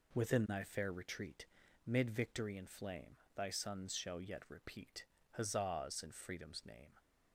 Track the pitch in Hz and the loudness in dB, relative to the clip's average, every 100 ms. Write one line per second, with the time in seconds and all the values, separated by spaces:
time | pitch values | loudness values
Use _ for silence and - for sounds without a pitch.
0 | _ 127 117 127 104 98 95 - 101 90 | _ 2 8 6 6 2 0 0 0 -2
1 | - - 92 - - - - - - 120 | -6 -4 -6 -8 -16 -18 -20 -10 2 4
2 | 120 110 117 - 107 98 92 - 101 87 | 4 2 0 0 -2 -2 -8 -6 -4 -4
3 | - - - - 98 - 107 98 92 - | -8 -16 -10 -2 0 0 -2 -4 -2 -4
4 | 95 87 95 90 - 73 - - - - | -2 -4 -4 -6 -8 -12 -10 -10 -10 -12
5 | - _ _ - 110 110 95 82 69 - | -14 _ _ -2 2 4 4 2 0 -4
6 | 78 - - 87 80 - - 57 73 - | -6 -10 -6 -6 -4 -8 -10 -14 -16 -20
7 | _ _ _ | _ _ _